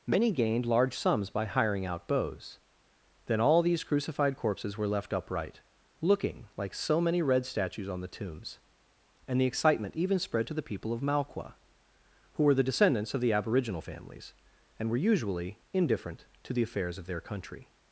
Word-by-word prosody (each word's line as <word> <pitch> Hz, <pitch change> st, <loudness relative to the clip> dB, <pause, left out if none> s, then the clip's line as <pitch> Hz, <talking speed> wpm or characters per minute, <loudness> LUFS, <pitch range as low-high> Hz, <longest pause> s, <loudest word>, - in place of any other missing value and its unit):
Many 230 Hz, +3 st, +4 dB
gained 120 Hz, -, +1 dB
large 120 Hz, +2 st, +3 dB
sums 100 Hz, -2 st, +1 dB
by 110 Hz, +2 st, -2 dB
hiring 100 Hz, -1 st, +1 dB
out 90 Hz, -2 st, -6 dB
bows. -, -, -2 dB, 0.7 s
Then 110 Hz, -, +1 dB
all 150 Hz, +9 st, +6 dB
these 170 Hz, -1 st, +1 dB
crucified 145 Hz, -1 st, 0 dB
corpses 105 Hz, -3 st, -3 dB
were 105 Hz, -1 st, -1 dB
left 100 Hz, -1 st, -2 dB
upright, -, -, -4 dB, 0.4 s
looking 195 Hz, -, +1 dB
like 100 Hz, -1 st, -5 dB
so 155 Hz, +1 st, +1 dB
many 170 Hz, +1 st, +2 dB
red 130 Hz, -4 st, +3 dB
statues 100 Hz, -4 st, -3 dB
on 90 Hz, -2 st, -5 dB
the 90 Hz, -, -7 dB
tombs, 90 Hz, -3 st, -10 dB, 0.7 s
and 130 Hz, 0 st, +1 dB
the 130 Hz, -, +5 dB
excitement 130 Hz, -5 st, +2 dB
even 185 Hz, +4 st, +2 dB
spread 115 Hz, -10 st, -1 dB
to -, -, -6 dB
the 155 Hz, -, -2 dB
people 110 Hz, +1 st, -5 dB
of 115 Hz, -, -5 dB
Malqua, 145 Hz, 0 st, -2 dB, 0.8 s
who 150 Hz, -, +2 dB
were 145 Hz, -1 st, +7 dB
the 135 Hz, 0 st, +3 dB
descendants 125 Hz, -3 st, +3 dB
of 135 Hz, -, 0 dB
the 120 Hz, -3 st, +3 dB
aboriginal 110 Hz, -4 st, +1 dB
families, -, -, -13 dB, 0.4 s
and 110 Hz, 0 st, -2 dB
were 120 Hz, -, +2 dB
usually 105 Hz, -, 0 dB
indifferent 185 Hz, -3 st, -1 dB, 0.2 s
to -, -, -6 dB
the 120 Hz, -, +1 dB
affairs 95 Hz, -5 st, -3 dB
of 90 Hz, -, -13 dB
their 90 Hz, -3 st, -5 dB
country. 95 Hz, -3 st, -10 dB
115 Hz, 180 wpm, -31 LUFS, 100-145 Hz, 0.8 s, were